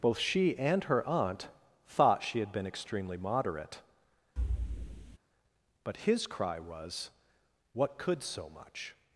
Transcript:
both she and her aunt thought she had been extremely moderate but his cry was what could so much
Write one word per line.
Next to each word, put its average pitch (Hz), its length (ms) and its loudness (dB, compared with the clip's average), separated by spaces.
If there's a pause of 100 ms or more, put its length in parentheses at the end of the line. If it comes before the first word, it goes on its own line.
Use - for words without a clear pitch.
both 117 160 4
she 185 400 2
and 156 280 2
her 127 220 2
aunt 113 420 0 (380)
thought 123 360 6
she - 160 -2
had 101 120 -2
been 101 160 0
extremely 92 500 -4
moderate 92 640 -2 (2000)
but 104 140 -6
his 226 300 2
cry 87 320 -2
was 82 500 -10 (640)
what 135 240 0
could 170 240 0
so 80 280 -8
much - 460 -14 (200)